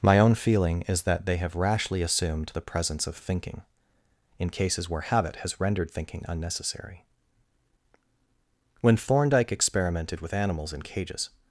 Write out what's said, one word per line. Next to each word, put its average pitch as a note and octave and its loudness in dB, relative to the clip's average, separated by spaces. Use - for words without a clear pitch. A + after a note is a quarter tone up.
My G2 8
own A2 8
feeling F2+ 2
is F#2 0
that F2+ 0
they F2+ 0
have E2+ -4
rashly F#2+ 0
assumed D#2+ -2
the E2 -6
presence E2 -4
of D2+ -8
thinking - -6
in F2 -2
cases F2+ -4
where D#2+ -4
habit G2+ -2
has - -8
rendered F#2+ 0
thinking E2+ -8
unnecessary. F2 -8
When A2+ 6
Thorndike C#3 2
experimented E2+ 0
with E2+ -8
animals F2+ -2
in D2 -8
cages - -8